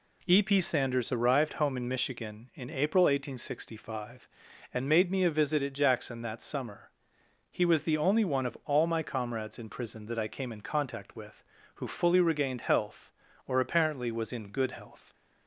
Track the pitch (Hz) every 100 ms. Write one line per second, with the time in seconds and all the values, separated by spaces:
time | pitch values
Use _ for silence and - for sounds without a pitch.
0 | _ _ - 190 202 196 - 147 135 127
1 | 120 120 120 135 156 - 147 131 123 127
2 | - 127 110 107 120 - 127 156 151 185
3 | 175 139 139 127 - 123 - 110 - 110
4 | 107 123 - _ - - - 127 135 160
5 | 180 190 180 151 143 151 139 135 143 127
6 | - 117 117 110 - 143 120 104 - _
7 | _ _ _ _ _ - 175 160 160 151
8 | 165 220 202 135 127 - - 147 165 165
9 | 156 135 123 117 107 - 113 - 117 113
10 | 107 113 110 - 127 107 - 151 139 107
11 | 98 113 107 - _ _ - - 120 -
12 | 175 180 170 151 135 123 - 139 107 -
13 | - _ _ _ - 131 123 170 160 143
14 | 123 113 113 120 101 117 131 - 104 -
15 | - _ _ _